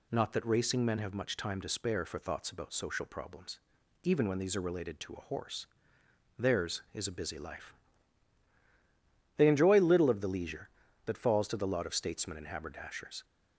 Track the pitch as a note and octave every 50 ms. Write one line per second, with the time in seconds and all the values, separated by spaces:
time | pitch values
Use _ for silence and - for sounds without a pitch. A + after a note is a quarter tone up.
0 | _ _ A#2 A2+ A2 - - A2+ - A#2 A2 A2+ A#2 - - B2 A#2+ A#2 A2 G#2+
1 | G#2+ G2 F#2+ G2 F#2 - - - - G#2+ G2 G2 F#2 E2+ - - - A2+ A2 F#2+
2 | E2 - - D#2+ - - D#2 - - - - - D2+ - - - - D#2 - -
3 | - - - - - - - D#2+ - - - - _ _ _ _ _ _ _ _
4 | _ F3 F#3 D3 A#2 G2 F#2+ F#2+ F#2+ F#2+ F#2+ G2+ F2+ F2 F2 F2+ E2+ E2 D#2 -
5 | - - - - - - - - - - - - - _ _ _ _ _ _ _
6 | _ _ _ _ _ _ _ - A2+ C3 B2 G2+ E2+ E2+ - - - _ - A2
7 | F#2+ G2+ F2 - E2+ - E2 D2 D2+ D#2+ D2+ - - - - _ _ _ _ _
8 | _ _ _ _ _ _ _ _ _ _ _ _ _ _ _ _ _ _ _ _
9 | _ _ _ _ _ _ _ - D3+ D3+ D3+ C3 D#3 F#3 G#3 G3+ F#3 E3 F3 F3
10 | D#3+ C3 A2+ G2 G2+ F#2+ F#2+ F#2 F2 D#2+ D#2 - - - _ _ _ _ _ _
11 | _ - G#2+ - - B2+ A2 G#2 G#2 - - G2+ G2+ F#2+ F#2+ E2+ E2+ E2 - -
12 | - E2+ E2+ - - - D#2 D#2 D#2 D2+ F2+ D#2+ D#2+ D#2 D2 - D#2+ D2 - -
13 | - - - - - _ _ _ _ _ _